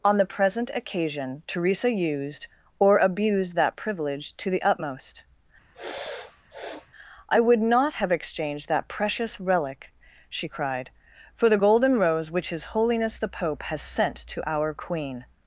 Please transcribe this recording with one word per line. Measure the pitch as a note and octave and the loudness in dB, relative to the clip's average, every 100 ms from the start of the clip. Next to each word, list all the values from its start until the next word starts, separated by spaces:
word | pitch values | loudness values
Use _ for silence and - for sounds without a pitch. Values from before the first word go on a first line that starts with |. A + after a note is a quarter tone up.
On | G3+ G#3 | 4 2
the | |
present | F#3+ - G3 A3+ A#3+ | 2 2 0 2 -4
occasion | - - F#3+ D#3+ C#3+ C3 C#3 | -6 -6 -2 -2 -2 -6 -8
Teresa | - F3 F3 G3 B3 | -8 -2 0 2 0
used | G#3+ E3 D3 C#3 - - _ _ _ | 0 -2 -2 -4 -8 -10 _ _ _
or | G3 G3+ | 6 6
abused | F#3+ F#3 G#3+ G3+ F3+ | 4 2 0 2 0
that | E3+ D3 | 2 0
privilege | - G#3+ F#3+ D3 C#3+ - - | 0 -6 -4 -4 -4 -8 -8
to | G3 | -4
the | F#3 | 0
utmost. | G3 G#3+ D3+ C3 - - _ _ _ _ _ - - - - - - _ _ - - C#4+ _ - - - - | 2 0 -4 -6 -6 -6 _ _ _ _ _ -14 -12 -10 -10 -10 -14 _ _ -16 -14 -14 _ -20 -20 -20 0
"I | A3 | 2
would | A#3 A#3 | 6 4
not | A3+ A#3+ D4 | 6 4 2
have | - G3 | -2 -2
exchanged | E3+ - - D3+ D3 - | 0 -2 -6 -6 -6 -2
that | D3+ - | -2 -2
precious | - G#3 - A3+ - | -4 -2 0 -2 -2
relic," | F#3 F3+ C#3 C#3 - _ - _ _ | 0 0 0 -10 -20 _ -20 _ _
she | - D#3+ | -10 -8
cried, | - C#3 B2+ B2+ _ _ - - | -4 -4 -4 -8 _ _ -20 -20
"for | - A#3 | 2 4
the | |
Golden | G#3+ G3+ A3+ C4 B3+ | 6 6 6 4 4
Rose | F3 D#3+ D#3+ | 4 2 -2
which | F3 - | -4 -2
his | E3 | -4
Holiness | - A3 A3+ A#3 A3 - | -2 0 2 2 0 -2
the | G3+ | -4
Pope | - E3 D3 | -4 -4 -4
has | - D#3 | -6 -2
sent | - - F3+ - - | 0 0 0 -2 -10
to | - - | -8 -4
our | D#3 D3+ | -2 -2
queen! | D3 - E3 C#3 B2+ - _ | -4 -6 -6 -4 -8 -14 _